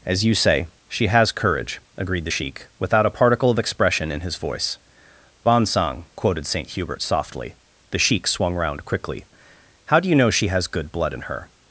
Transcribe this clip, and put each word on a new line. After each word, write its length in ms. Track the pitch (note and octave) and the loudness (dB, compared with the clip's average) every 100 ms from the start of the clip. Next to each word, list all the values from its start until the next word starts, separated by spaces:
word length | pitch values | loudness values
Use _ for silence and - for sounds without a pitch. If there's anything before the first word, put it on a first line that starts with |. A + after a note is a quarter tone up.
"As 200 | - F#2+ | -2 0
you 80 | A2 | 2
say, 340 | G2+ G2+ D2+ E2+ _ _ | 2 4 2 0 _ _
she 200 | - G#2 | -2 2
has 240 | A#2 A2+ | 4 4
courage," 480 | - G2+ D2 A#1 - _ | 2 0 0 -4 -12 _
agreed 300 | - F#2 F2+ | -8 -4 -4
the 60 | D#2+ | -4
Sheik, 400 | - C#2 - - _ | -4 -6 -10 -20 _
without 280 | F#2+ A2 G#2+ | 0 2 2
a 40 | |
particle 400 | - B2 A#2+ B2+ | 4 4 6 2
of 80 | A#2 | 2
expression 520 | A2 - F#2+ - D#2 | -2 0 0 2 -4
in 100 | D2+ | -6
his 160 | F2 - | -6 -6
voice. 420 | D#2 B1 - - _ _ - _ _ _ | -6 -4 -6 -8 _ _ -20 _ _ _
"Bon 220 | A#2 A#2+ G#2+ | 2 4 2
sang" 400 | G2+ E2 C2 E2+ | 0 0 -4 -14
quoted 320 | - G#2+ D#2+ D2 | -2 -2 0 -4
Saint 240 | F2 C#2 | -6 -6
Hubert 300 | - D#2+ C#2+ | -8 -6 -6
softly. 540 | - D#2 D2 C2 A#1+ - _ _ _ | -2 -2 -2 -10 -12 -14 _ _ _
The 80 | F2+ | -2
Sheik 280 | - G2+ - | 0 0 -2
swung 280 | - F#2 | -2 -2
round 300 | F2 D#2+ C#2+ | 0 -4 -4
quickly. 400 | - - - C#2 - _ - - _ _ - | -6 -6 -4 -10 -12 _ -20 -20 _ _ 2
"How 140 | D#3 | 2
do 80 | F#3 | 4
you 60 | |
know 160 | D3 A#2+ | 4 6
she 180 | - G2+ | 2 0
has 180 | F#2 F2 | 0 -2
good 260 | F2+ D#2 | -6 -6
blood 200 | E2 D#2 | -4 -4
in 100 | B1+ | -4
her?" 260 | - B1 - _ _ | -8 -10 -10 _ _